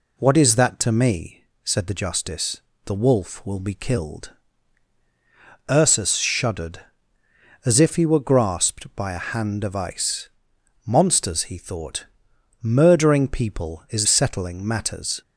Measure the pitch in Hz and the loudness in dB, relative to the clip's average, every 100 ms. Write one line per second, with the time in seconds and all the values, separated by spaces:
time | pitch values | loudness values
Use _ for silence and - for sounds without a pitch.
0 | _ _ 123 143 135 110 123 - 123 113 | _ _ 4 6 4 4 2 0 0 2
1 | 127 87 80 - _ _ - - 98 95 | 2 0 -8 -18 _ _ -4 -4 -4 -6
2 | 92 - - 78 - - _ _ - 101 | -6 -6 -8 -6 -8 -8 _ _ -8 0
3 | 123 113 87 - 95 98 95 95 - 117 | 2 2 -2 -12 -8 -6 -6 -6 -4 -4
4 | 78 80 - _ _ _ _ _ _ _ | -4 -12 -18 _ _ _ _ _ _ _
5 | _ _ _ _ - - - 139 156 - | _ _ _ _ -20 -20 0 2 4 2
6 | 98 - - - 120 95 82 85 - _ | 0 -2 -2 -2 -2 -4 -8 -12 -20 _
7 | _ _ _ _ _ _ 127 110 160 - | _ _ _ _ _ _ 0 4 4 4
8 | 160 156 123 131 104 85 - - - - | 2 2 4 2 2 -2 -4 -4 -16 -8
9 | 98 87 - 117 107 104 101 95 90 - | -6 -6 -6 -4 -4 -4 -4 -4 -8 -6
10 | - - - _ _ _ _ _ - 123 | -6 -6 -12 _ _ _ _ _ 2 2
11 | 185 - - 82 - 90 - 87 76 - | 4 0 -2 -6 -6 -10 -10 -10 -8 -10
12 | - _ _ _ _ _ 113 120 170 175 | -14 _ _ _ _ _ 0 6 6 6
13 | 156 143 135 - 113 - 82 82 _ 110 | 6 4 2 -2 -4 -4 -8 -10 _ -2
14 | 101 - 143 101 90 90 101 113 - 85 | 0 2 0 -2 -6 -6 -4 -4 -4 -8
15 | 85 - _ | -8 -10 _